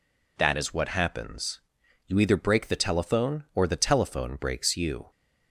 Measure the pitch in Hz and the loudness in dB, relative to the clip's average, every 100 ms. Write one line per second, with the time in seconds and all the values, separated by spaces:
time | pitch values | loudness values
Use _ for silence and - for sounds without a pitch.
0 | _ _ _ - 76 73 71 80 71 92 | _ _ _ 0 2 2 -2 -2 -2 0
1 | 85 - 57 - - - _ _ _ _ | -2 -4 -10 -8 -10 -10 _ _ _ _
2 | _ 92 104 98 - 110 - 92 - 85 | _ 2 4 4 4 2 0 -4 0 -2
3 | 85 117 123 151 - - 90 - - 139 | 2 0 0 -4 -4 0 0 0 2 2
4 | 101 67 62 69 69 62 - - 82 60 | 2 -2 -6 -4 -6 -4 -4 -2 -2 -4
5 | - _ _ _ _ | -10 _ _ _ _